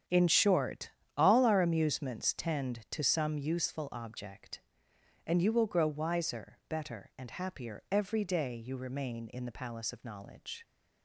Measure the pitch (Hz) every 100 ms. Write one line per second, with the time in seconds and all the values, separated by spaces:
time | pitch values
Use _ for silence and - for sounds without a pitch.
0 | _ 180 175 - 208 170 127 - - _
1 | _ - 165 240 247 196 175 165 156 -
2 | 135 113 - - 170 151 131 117 - -
3 | 139 160 156 151 143 170 - - 143 117
4 | 117 110 101 98 - - _ _ _ _
5 | _ _ - 175 190 233 220 175 156 147
6 | 160 175 160 117 - - _ 156 151 110
7 | - - 127 - 185 - 117 104 _ 202
8 | 196 220 196 175 135 117 113 131 127 139
9 | 131 117 117 120 123 - 123 117 113 113
10 | 120 104 104 - - - - _ _ _